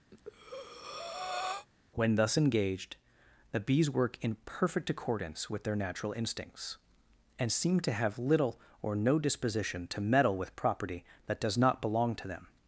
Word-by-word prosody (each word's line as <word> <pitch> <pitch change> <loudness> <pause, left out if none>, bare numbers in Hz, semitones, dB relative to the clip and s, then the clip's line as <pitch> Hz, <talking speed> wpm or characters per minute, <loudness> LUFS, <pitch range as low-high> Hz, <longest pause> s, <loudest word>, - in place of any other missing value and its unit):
When 115 -2 +3
thus 110 +4 +4
engaged, 100 - +2 0.6
the - - 0
bees 135 +9 +4
work 125 -3 0
in 115 -3 -2
perfect 180 -3 -1
accordance 100 - -3
with 105 -2 -6
their 105 -1 -1
natural 100 +1 -3
instincts, 115 0 -5 0.6
and 120 -4 +1
seem 180 +7 +3
to 175 - 0
have 105 -2 -1
little 135 -1 +3 0.2
or 105 -1 -2
no 125 +9 +4
disposition 110 - -1
to - - -5
meddle 110 -1 +5
with 95 -1 -6
property 90 -1 -2 0.2
that - - -3
does - - 0
not 125 +1 +5
belong 115 +1 +1
to 95 - -9
them. 90 -3 -10
115 Hz, 145 wpm, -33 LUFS, 105-130 Hz, 0.6 s, meddle